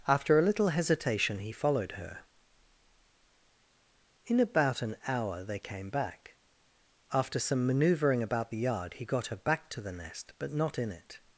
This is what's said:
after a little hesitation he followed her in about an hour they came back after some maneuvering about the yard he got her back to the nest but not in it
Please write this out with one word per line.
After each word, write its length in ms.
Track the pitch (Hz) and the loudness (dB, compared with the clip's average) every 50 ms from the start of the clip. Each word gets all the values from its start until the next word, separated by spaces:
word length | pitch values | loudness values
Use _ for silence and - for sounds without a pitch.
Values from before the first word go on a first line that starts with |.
| - | 2
after 320 | - 139 143 - - 156 156 | 2 0 0 4 6 6 6
a 40 | 165 | 6
little 260 | 196 208 - 208 185 | 4 2 4 2 2
hesitation 680 | 147 170 165 143 160 - - 135 110 101 - - 104 98 | 2 2 2 2 2 2 2 -2 0 0 0 -2 -2 -4
he 120 | 101 107 | -6 -8
followed 420 | 110 - - 147 143 123 98 92 - | -6 0 0 2 2 2 -2 -4 -8
her 280 | 95 87 - - - - _ _ _ _ _ _ _ _ _ _ _ _ _ _ _ _ _ _ _ _ _ _ _ _ _ _ _ _ _ _ _ _ _ _ _ _ _ _ _ _ | -10 -10 -10 -12 -14 -16 _ _ _ _ _ _ _ _ _ _ _ _ _ _ _ _ _ _ _ _ _ _ _ _ _ _ _ _ _ _ _ _ _ _ _ _ _ _ _ _
in 140 | - 233 247 | 0 4 4
about 420 | 240 - - 165 147 135 127 - | 4 4 4 4 4 4 2 0
an 140 | 127 110 110 - - | -4 -4 -6 -6 -4
hour 360 | - 131 123 113 101 90 87 92 | -2 -2 0 0 -2 -4 -4 -6
they 160 | 101 104 98 | -6 -6 -6
came 300 | - - 104 95 98 98 | -6 -8 -10 -8 -8 -4
back 460 | 98 143 127 90 - - _ - - _ _ _ _ _ _ _ _ _ _ _ _ _ _ _ - | -4 -2 -4 -4 -6 -14 _ -20 -20 _ _ _ _ _ _ _ _ _ _ _ _ _ _ _ 0
after 260 | 135 127 - - 135 | 0 0 0 -2 -4
some 280 | - - 143 127 123 | -2 0 0 2 2
maneuvering 560 | 127 127 135 147 175 180 151 151 143 131 120 113 | 2 2 4 4 4 4 4 4 2 4 2 2
about 280 | 101 120 117 113 - | 0 0 -2 -2 -4
the 80 | 120 | -4
yard 380 | 107 117 127 117 95 90 87 - | -2 -2 -2 -2 -2 -4 -8 -10
he 100 | - 120 | -12 -4
got 220 | - 139 127 - | -2 -2 -2 -2
her 80 | - 107 | -4 -10
back 340 | 92 _ 151 156 156 - _ | -4 _ -2 -2 -2 -2 _
to 100 | - 120 | -12 -10
the 120 | 101 98 90 | -8 -8 -8
nest 400 | 87 85 80 - - - - - _ | -8 -10 -12 -12 -14 -16 -16 -10 _
but 140 | 147 139 143 | -8 -4 -2
not 260 | 147 160 151 - - | -2 -2 -2 -2 -4
in 120 | 120 110 | -4 -4
it 280 | 90 82 - - - - _ _ _ | -6 -10 -14 -20 -20 -20 _ _ _